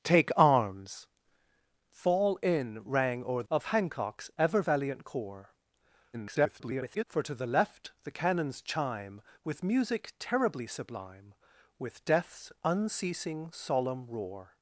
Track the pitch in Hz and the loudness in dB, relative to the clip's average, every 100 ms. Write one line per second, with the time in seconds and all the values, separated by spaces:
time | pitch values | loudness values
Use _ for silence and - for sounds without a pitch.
0 | - 170 147 - 156 131 104 98 98 - | 6 4 6 6 8 8 2 -6 -14 -16
1 | - _ _ _ _ _ _ _ _ - | -18 _ _ _ _ _ _ _ _ -2
2 | 180 180 202 190 180 165 123 107 107 135 | 2 4 2 2 0 0 -2 -8 0 2
3 | 131 123 123 123 110 156 - 220 185 - | 2 0 -2 -4 0 -2 2 0 0 -2
4 | 104 - - - 160 202 175 147 139 131 | -4 -6 -14 0 2 2 2 0 0 -6
5 | - 135 101 98 98 _ _ _ _ _ | -8 -6 -6 -10 -18 _ _ _ _ _
6 | _ 117 104 - 147 - - 131 127 208 | _ -10 -6 2 0 0 -6 -6 -4 -6
7 | 226 160 143 123 120 135 208 - - _ | -2 -4 -4 -6 0 2 2 -4 -20 _
8 | - - 170 175 147 123 - 160 139 110 | -14 -2 0 0 -2 -6 -6 -2 -2 -4
9 | 98 101 - _ 160 147 180 254 247 233 | -8 -14 -20 _ -8 -4 0 0 2 -2
10 | - _ - 247 233 139 117 - 117 113 | -6 _ -4 0 0 -2 -8 -8 -8 -10
11 | 92 95 101 101 _ _ _ _ 123 - | -12 -16 -20 -20 _ _ _ _ -10 -8
12 | - 165 - - - - 156 185 214 - | 2 2 2 -16 -20 -4 0 0 -2 -2
13 | 180 175 170 156 165 - - 131 127 127 | -4 -4 -6 -6 -10 -12 0 0 0 -4
14 | 120 117 92 95 92 _ | -6 -6 -6 -8 -16 _